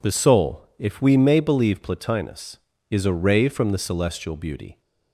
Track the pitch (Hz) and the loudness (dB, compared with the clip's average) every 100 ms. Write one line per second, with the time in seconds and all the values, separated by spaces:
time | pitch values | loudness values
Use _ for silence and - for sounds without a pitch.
0 | 107 - 147 113 73 - _ _ 107 - | -4 0 4 4 2 -6 _ _ -8 0
1 | 135 135 135 156 151 139 113 95 - 90 | 2 4 4 2 0 0 0 -2 -6 -6
2 | - 113 65 - - - _ _ _ 104 | -4 -4 -6 -14 -20 -20 _ _ _ -2
3 | 98 87 95 107 135 - 110 95 - 87 | -2 0 2 4 2 0 -2 -2 -4 -4
4 | 85 - - 78 82 69 50 - _ _ | -4 -6 -10 -8 -8 -10 -14 -20 _ _
5 | _ | _